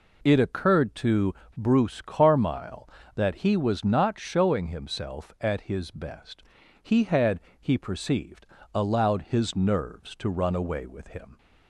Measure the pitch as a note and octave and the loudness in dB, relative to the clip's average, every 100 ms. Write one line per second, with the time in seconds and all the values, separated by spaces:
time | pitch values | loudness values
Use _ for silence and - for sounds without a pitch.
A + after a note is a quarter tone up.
0 | _ _ C#3+ C#3+ A#2 - F#3 F#3 A#2+ - | _ _ 4 4 4 0 2 4 2 -2
1 | A#2 G#2+ G2 - - - A2 C3 A2+ - | 0 2 2 -2 -16 -6 2 4 2 -4
2 | - - D#3 D3+ F#2+ C2+ - - - - | -12 4 4 6 2 -2 -10 -16 -20 -20
3 | - - G2+ - G3 G3+ B2 G2 G2+ A#2+ | -14 -2 -2 0 0 2 0 0 0 2
4 | G#3 G#3 - E3+ F#3 B2 E2+ E2+ C#2 - | 0 -2 -4 0 2 0 -4 -8 -10 -10
5 | C#2+ C#2 - - G#2+ G2+ - F#2+ E2+ - | -10 -12 -14 -6 -4 -4 -4 -6 -6 -12
6 | - - - - _ _ _ _ - A3+ | -12 -14 -20 -20 _ _ _ _ 0 0
7 | A3 D3+ A#2 F#2 - _ - B2+ - F#2 | 2 2 2 0 -10 _ -2 -2 -2 -8
8 | - B2 - - - - - G#2+ G2+ A2+ | -2 -4 -4 -20 -20 -20 -6 -4 0 2
9 | G#2+ G2+ D#2+ A#2+ A2 G2 F#2+ G2 B1+ - | 2 0 -2 -2 0 0 2 0 -2 -14
10 | - - G#2+ F2+ F2+ F2+ F2 D2+ B1+ C2 | -20 -8 -6 -2 0 0 -4 -6 -8 -16
11 | - - - - _ _ | -16 -16 -16 -20 _ _